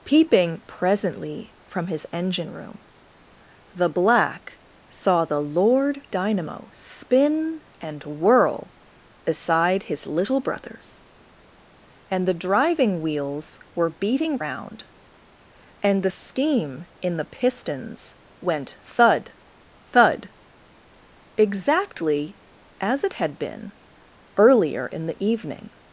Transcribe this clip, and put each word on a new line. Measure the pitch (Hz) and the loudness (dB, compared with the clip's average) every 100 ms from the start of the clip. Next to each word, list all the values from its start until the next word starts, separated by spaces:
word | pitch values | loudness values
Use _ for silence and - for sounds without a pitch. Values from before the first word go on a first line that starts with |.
Peeping | - 302 320 196 175 165 | 4 4 6 4 4 -4
presently | - - 180 202 190 - 151 151 208 - | -12 -2 0 2 0 -4 -10 -10 -12 -20
from | - 190 170 | -10 -6 -4
his | 156 - | -6 -6
engine | 170 185 180 156 | -4 -4 -4 -6
room | 160 - - - - - - - - - - - | -10 -14 -16 -20 -20 -20 -20 -20 -20 -20 -20 -20
the | 175 175 | -2 0
black | 180 190 233 147 - - - - - - | 2 4 4 2 -4 -18 -20 -20 -20 -16
saw | - 196 175 | -2 2 2
the | 165 147 | 2 -2
Lord | 147 156 208 262 277 285 - | 0 2 4 2 0 -4 -6
Dynamo | 185 196 202 156 - - | -4 -2 -2 -4 -10 -14
spin | - - - - 254 294 311 320 320 - - | -8 -4 -4 2 2 4 0 -4 -6 -14 -12
and | 160 151 | -10 -10
whirl | 147 151 180 247 160 - - - - - - - | -10 0 4 6 4 0 -12 -20 -20 -20 -20 -8
beside | - 165 - 165 175 190 | -4 -2 0 2 2 0
his | - 143 | -2 -6
little | - 151 202 269 | -2 -2 0 0
brothers, | - - - - - - - - - - - - - - - - - | -2 -6 -10 -12 -12 -12 -14 -20 -20 -20 -20 -20 -20 -20 -20 -20 -6
and | 185 185 | -2 0
the | |
driving | 170 180 202 311 320 233 175 | -2 0 2 2 2 0 0
wheels | 160 151 139 147 - - - | -2 -2 -4 -4 -6 -8 -8
were | - 165 | -2 -2
beating | 151 202 269 320 285 | 0 -2 0 -2 -4
round, | 151 131 - 220 - - - _ - _ - - - - | -6 -8 -12 -16 -20 -20 -20 _ -20 _ -20 -20 -20 -4
and | 202 196 | 0 2
the | 185 | 0
steam | - - - 302 269 147 131 175 - | -2 -4 -2 0 0 -2 -8 -14 -6
in | 180 165 | -4 -4
the | |
pistons | 143 - 254 - - 135 - - - - - - | -6 -2 -2 0 -6 -8 -10 -8 -10 -10 -20 -6
went | 180 156 135 - | -4 -2 -6 -14
thud, | - - 233 139 - - - - - - | -8 4 4 4 -2 -20 -20 -20 -20 -20
thud, | - 247 196 - - - - - - - _ - - - - - | 0 4 4 2 -10 -20 -20 -20 -20 -20 _ -20 -20 -20 -8 2
exactly | 214 196 - 320 403 - 160 147 151 - - - - - | 2 2 0 0 -2 -4 0 0 -2 -10 -20 -20 -20 -6
as | 190 277 | -2 0
it | 392 | -2
had | - 165 139 | -2 -4 -4
been | - 52 - - - - - - - - | -8 -8 -14 -16 -20 -20 -20 -20 -6 6
earlier | 220 247 156 120 127 | 8 8 4 -2 -6
in | 156 160 | -6 -6
the | - | -2
evening. | 202 226 151 - - - - | -2 -2 -4 -10 -14 -20 -20